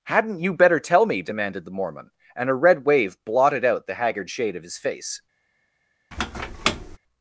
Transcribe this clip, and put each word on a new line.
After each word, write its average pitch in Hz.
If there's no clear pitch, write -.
"Hadn't 208
you 180
better 175
tell 185
me?" 127
demanded 98
the 87
Mormon, 85
and 127
a 135
red 147
wave 127
blotted 127
out 113
the 95
haggard 101
shade 107
of 82
his 87
face. -